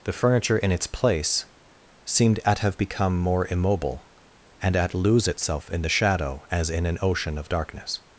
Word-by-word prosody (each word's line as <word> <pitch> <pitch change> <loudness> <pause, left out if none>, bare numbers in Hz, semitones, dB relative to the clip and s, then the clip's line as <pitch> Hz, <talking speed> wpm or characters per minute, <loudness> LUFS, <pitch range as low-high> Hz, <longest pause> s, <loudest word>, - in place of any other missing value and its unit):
The - - -4
furniture 120 -3 +3
in 100 -3 0
its 90 - 0
place 75 -2 +1 0.6
seemed 115 -2 +4
at 105 0 +3
have 100 -3 -1
become 95 -2 -1
more 90 +1 0
immobile, 95 +2 -1 0.6
and 95 - +1
at 90 0 +1
lose 105 +5 +3
itself - - -3
in 85 - -4
the 80 - -3
shadow 80 -9 +1
as 85 -2 -1
in 85 +1 -2
an 85 0 -2
ocean 90 -5 -1
of 75 - -10
darkness. - - -4
90 Hz, 175 wpm, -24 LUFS, 85-100 Hz, 0.6 s, seemed